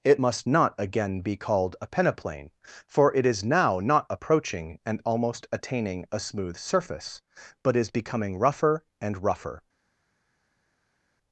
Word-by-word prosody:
It 140 +1 +7
must 125 -3 0
not - - +4
again 100 -1 -2
be 105 +3 -3
called 95 -1 0
a - - -9
peneplain, 70 +1 -1 0.4
for 145 -1 +5
it 130 -1 +4
is 110 -6 +2
now 95 -4 +4
not 150 +9 +3
approaching 85 - -1
and 110 -1 -3
almost 120 +1 -1
attaining 105 -10 -4
a 105 - -2
smooth 95 -6 -6
surface, - - -3 0.4
but 130 -2 +3
is 120 -3 +1
becoming 110 -5 -4
rougher 155 - +3 0.2
and 105 -3 -5
rougher. - - -3
110 Hz, 140 wpm, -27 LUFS, 95-130 Hz, 0.4 s, It